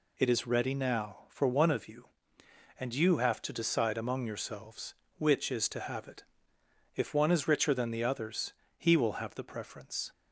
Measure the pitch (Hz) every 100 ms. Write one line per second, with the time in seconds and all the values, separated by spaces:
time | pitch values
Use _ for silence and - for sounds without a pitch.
0 | _ _ 123 120 123 117 123 139 131 117
1 | 107 - - - 135 127 165 127 - 113
2 | - _ _ - - - - - 127 123
3 | 175 143 123 117 - 117 113 - 113 110
4 | 117 131 117 101 - 104 107 - - _
5 | _ _ 151 139 - 120 - 117 - 120
6 | - - _ _ _ _ _ _ _ -
7 | 120 147 156 170 160 147 - 127 117 113
8 | 120 139 110 - - _ _ _ 170 165
9 | 113 - 110 - 123 117 110 - 135 -
10 | - _ _